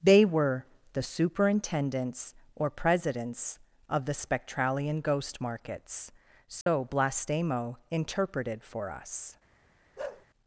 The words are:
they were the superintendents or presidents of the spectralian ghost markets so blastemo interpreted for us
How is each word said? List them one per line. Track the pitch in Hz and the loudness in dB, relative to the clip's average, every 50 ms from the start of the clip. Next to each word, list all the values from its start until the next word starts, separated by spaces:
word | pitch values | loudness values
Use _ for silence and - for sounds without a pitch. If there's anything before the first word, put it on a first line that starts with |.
| 160 | 10
they | 185 196 202 214 | 10 10 10 10
were | 190 160 160 147 139 127 131 - - - - _ - - | 8 4 2 2 2 0 -2 -6 -12 -20 -20 _ -6 -4
the | 135 127 | -4 -4
superintendents | - - - 165 175 - - 202 202 202 208 208 - 175 151 143 139 131 131 127 123 120 - - - - - - - - | -4 0 0 0 0 2 2 4 4 4 2 0 -2 -2 -2 0 0 -2 -2 -4 -4 -6 -10 -16 -16 -18 -20 -20 -20 -6
or | - 151 143 | -4 -4 -4
presidents | - - - 165 175 180 - 156 123 120 117 120 120 - - - - - - _ _ _ _ | -4 0 2 2 2 2 2 -2 -4 -4 -6 -6 -8 -10 -12 -12 -12 -14 -20 _ _ _ _
of | - 147 151 127 | -2 -2 -2 0
the | 139 143 | -2 -4
spectralian | - - - 135 123 - - - - 127 131 135 139 143 147 151 156 | -4 -2 -2 -4 -4 -4 -6 -2 -2 0 0 0 0 -2 -2 -2 -2
ghost | 143 151 143 143 135 - - - | 0 0 0 0 -2 -8 -8 -8
markets | 131 120 117 - _ - 101 - _ - - - - - - - _ _ - - _ | -6 -6 -6 -8 _ -10 -12 -12 _ -14 -14 -14 -14 -16 -20 -20 _ _ -20 -20 _
so | _ - - - 180 165 139 127 | _ -16 -4 0 0 0 0 0
blastemo | - 139 139 135 135 - - - - 151 156 175 165 131 120 117 120 131 - _ _ | -2 0 0 0 2 0 -4 -4 -2 -2 0 0 0 -2 -2 -4 -6 -10 -12 _ _
interpreted | 165 165 156 - - - 196 185 - 139 120 117 110 113 | -4 -4 -2 -2 -2 -2 -2 -2 -2 -4 -2 -2 -4 -6
for | - - - 117 101 95 | -10 -10 -8 -8 -6 -6
us | 78 - - - - - - - - _ _ _ _ _ _ _ _ _ _ _ _ - 587 554 - - - _ _ _ _ | -8 -10 -12 -12 -12 -12 -12 -14 -18 _ _ _ _ _ _ _ _ _ _ _ _ -10 -10 -10 -10 -14 -20 _ _ _ _